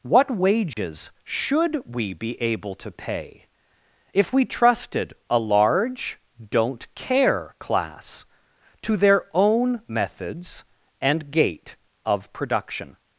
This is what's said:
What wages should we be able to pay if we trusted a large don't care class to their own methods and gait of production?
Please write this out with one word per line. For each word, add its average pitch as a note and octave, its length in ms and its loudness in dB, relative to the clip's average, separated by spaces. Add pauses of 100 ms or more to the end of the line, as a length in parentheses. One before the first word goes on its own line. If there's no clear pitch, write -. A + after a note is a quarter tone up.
What A3 280 4
wages F3+ 800 -2 (120)
should D#4 640 -2
we A#2 280 -4
be A2 280 -6
able G#2 340 -2
to - 140 -12
pay F2 560 -8 (680)
if F#3+ 180 2
we C4 140 2
trusted A3 680 0 (160)
a A#2+ 100 2
large A#2 800 0 (320)
don't A#2 440 0
care F3 640 0
class - 680 -4 (580)
to A3 140 0
their G3 380 4
own A3 540 2
methods A2 760 -4 (380)
and D3 280 0
gait C3 460 0 (300)
of G#2 260 -2
production? G#2 640 -6 (220)